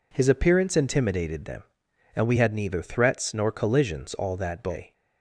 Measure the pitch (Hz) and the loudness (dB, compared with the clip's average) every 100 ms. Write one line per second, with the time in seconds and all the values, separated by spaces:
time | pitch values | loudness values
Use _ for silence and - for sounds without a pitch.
0 | _ - 131 135 175 180 185 165 135 147 | _ 0 4 4 4 4 2 0 0 0
1 | 113 90 82 78 - 60 - _ _ _ | 0 -2 -4 -6 -10 -14 -16 _ _ _
2 | _ - 113 123 113 107 101 87 - - | _ -2 2 4 2 0 -4 -4 -4 0
3 | 123 - - 107 107 - 107 131 123 73 | 0 0 -6 -2 -2 0 2 2 0 -4
4 | 64 - 95 92 90 87 95 85 - _ | -8 -6 -4 -4 -6 -6 -8 -8 -12 _
5 | _ _ | _ _